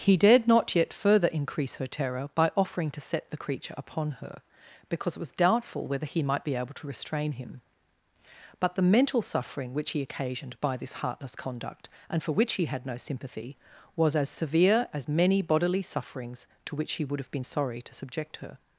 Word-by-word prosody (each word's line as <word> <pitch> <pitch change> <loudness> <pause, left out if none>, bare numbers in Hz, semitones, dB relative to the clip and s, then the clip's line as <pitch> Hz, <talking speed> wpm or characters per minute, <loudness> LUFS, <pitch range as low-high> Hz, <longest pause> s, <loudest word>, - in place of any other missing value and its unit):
He 195 -2 +6
dared 225 +6 +8
not 230 -1 +6
yet 170 -2 +3
further 205 -3 +5
increase 145 -3 -3
her 130 - -4
terror 130 0 -4
by 160 +1 +4
offering 180 -4 +1
to 150 +1 -8
set 160 +3 -4
the 155 - -7
creature 140 -2 -6
upon 150 +2 -4
her, - - -13 0.5
because - - -3
it - - -12
was - - -5
doubtful 225 +7 +2
whether 140 +2 -3
he 160 +2 -1
might 140 0 0
be 145 -3 -2
able 125 +2 -4
to 145 - -11
restrain 150 +3 -3
him; 125 0 -11 1.0
but 180 -1 +1
the 190 - -1
mental 235 +7 +5
suffering 125 - -4
which 150 0 -1
he 150 - -1
occasioned 130 -1 -6
by 140 -3 0
this 125 - -7
heartless 125 +1 -5
conduct, 125 -3 -8 0.2
and 165 -2 -1
for - - -1
which 225 +8 +3
he 180 - +1
had 130 -4 -5
no 125 -2 -6
sympathy, 130 -1 -7 0.4
was 160 -2 +3
as 145 -2 +2
severe 180 - +4
as 145 -5 -5
many 180 +6 +4
bodily 175 +4 +2
sufferings 125 -7 -7 0.2
to - - -6
which 155 +1 -2
he 155 - -2
would 145 +1 -4
have 135 - -8
been 140 -3 -4
sorry 125 -2 -2
to - - -13
subject 150 +4 -6
her. - - -13
150 Hz, 200 wpm, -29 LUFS, 135-175 Hz, 1.0 s, dared